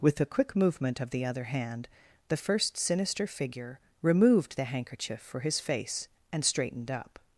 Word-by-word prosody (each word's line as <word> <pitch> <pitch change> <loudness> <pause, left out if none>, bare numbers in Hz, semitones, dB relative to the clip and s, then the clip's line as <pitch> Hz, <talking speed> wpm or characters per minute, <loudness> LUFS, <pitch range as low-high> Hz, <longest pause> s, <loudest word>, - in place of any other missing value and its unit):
With 150 0 +5
a 150 - +4
quick 265 - 0
movement 150 -10 +2
of 125 -2 -5
the 130 -1 -2
other 125 0 -3
hand, 120 -2 -5 0.4
the 160 - +1
first 200 +7 +1
sinister 195 +3 +1
figure 125 -5 -7 0.2
removed 185 - +6
the 135 - -2
handkerchief 125 -3 -5
for 130 - -9
his 155 0 +1
face - - -3 0.2
and 155 -4 -2
straightened 120 -2 +1
up. 130 -3 -7
135 Hz, 170 wpm, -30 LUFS, 125-170 Hz, 0.4 s, removed